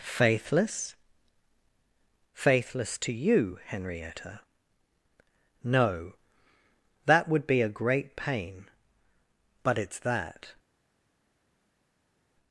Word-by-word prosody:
"Faithless? 120 - +1 1.4
Faithless 130 -4 +1
to 125 - -3
you, 120 - +2
Henrietta?" 85 -5 -10 1.2
"No, 115 -9 +1 0.9
that 160 +3 +7
would 155 -3 +1
be 130 -4 +3
a 110 - +1
great 130 +6 -1
pain; 100 -7 -6 0.9
but - - +2
it's - - -5
that." 115 -9 -5
120 Hz, 70 wpm, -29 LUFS, 100-140 Hz, 1.4 s, that